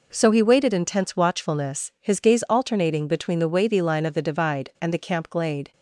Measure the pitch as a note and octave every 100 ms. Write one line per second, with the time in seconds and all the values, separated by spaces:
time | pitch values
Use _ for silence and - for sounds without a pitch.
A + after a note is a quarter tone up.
0 | _ - A3+ A3+ G#3+ C4 C4+ F#3+ E3+ G3+
1 | F#3 - F3 - - D3 C#3 C3+ - _
2 | - G3 A3 A#3 - A3+ B3+ G#3 E3 D#3
3 | D3 D#3+ - E3+ E3 F3+ A3 G3+ E3+ D#3
4 | D#3+ D#3 D3+ D3 D#3+ C#3+ C3 _ E3+ E3
5 | - E3+ D#3+ E3+ E3 C#3+ - _